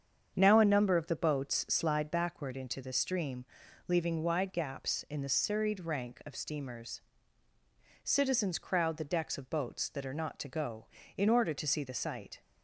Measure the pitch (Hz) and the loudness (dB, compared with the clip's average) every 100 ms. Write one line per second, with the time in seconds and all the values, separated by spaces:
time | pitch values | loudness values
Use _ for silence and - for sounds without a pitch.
0 | _ _ _ - 190 220 208 202 208 175 | _ _ _ 4 8 8 8 6 6 2
1 | 156 156 165 139 135 - - - 165 151 | 2 0 2 2 0 -4 -2 0 2 0
2 | 151 170 170 - 139 131 127 - 127 131 | 0 0 -2 -4 -6 -6 -6 -6 -4 -4
3 | - 180 147 123 123 - - - - 180 | -2 -2 -2 -4 -10 -20 -20 -18 0 2
4 | 165 165 165 170 190 - 139 135 - - | 2 0 0 0 0 -2 -4 -4 -6 -6
5 | - 151 139 - - 214 214 202 165 143 | -4 -4 -2 -2 0 0 0 -2 -2 -4
6 | 123 - - - - 151 135 120 117 - | -4 -10 -12 -10 -6 -6 -6 -8 -10 -14
7 | _ _ _ _ _ _ _ _ _ - | _ _ _ _ _ _ _ _ _ -14
8 | - - 269 262 196 170 - 180 165 160 | -2 0 2 2 0 -4 -2 0 0 -2
9 | 147 170 156 - 131 156 123 - - 143 | -2 -2 -2 -8 -2 -2 -2 -4 -6 -6
10 | 131 147 160 - 131 160 139 110 - - | -6 -4 -6 -6 -8 -4 -4 -6 -14 -20
11 | - - 208 240 196 143 143 - 135 127 | -14 0 4 4 2 -2 -2 -2 -4 -4
12 | 160 123 101 - _ _ | -6 -6 -10 -18 _ _